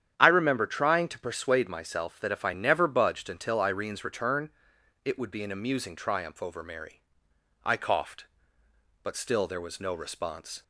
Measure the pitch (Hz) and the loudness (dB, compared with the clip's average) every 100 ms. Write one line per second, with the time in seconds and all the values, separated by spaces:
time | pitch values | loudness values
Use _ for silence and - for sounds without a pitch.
0 | _ - 151 180 156 123 104 - 147 170 | _ 6 8 8 4 2 0 2 2 2
1 | 170 - 120 - - 131 117 82 82 85 | 0 -6 -8 -4 2 4 2 -6 -6 -6
2 | 85 - 104 101 98 90 117 160 170 131 | -6 -6 -4 -2 -2 0 2 4 4 4
3 | 101 85 - 85 - 113 98 98 107 101 | 4 2 -10 -8 -2 0 0 0 -4 -6
4 | - - 117 143 151 _ _ _ _ _ | -10 -4 -2 -2 -6 _ _ _ _ _
5 | 139 135 113 107 101 98 117 135 101 82 | -6 -4 -6 -6 -6 -6 -2 -2 -4 -6
6 | - 98 82 - 90 82 82 82 80 _ | -2 -2 -4 -8 -10 -8 -12 -12 -14 _
7 | _ _ _ _ _ _ - 113 - 87 | _ _ _ _ _ _ -2 -2 2 0
8 | - - - _ _ _ _ _ _ _ | 0 -14 -20 _ _ _ _ _ _ _
9 | 101 - - 113 92 90 85 - 98 87 | -8 -8 -2 0 0 -4 -8 -6 -6 -4
10 | 78 - 85 78 - - | -8 -6 -8 -8 -14 -14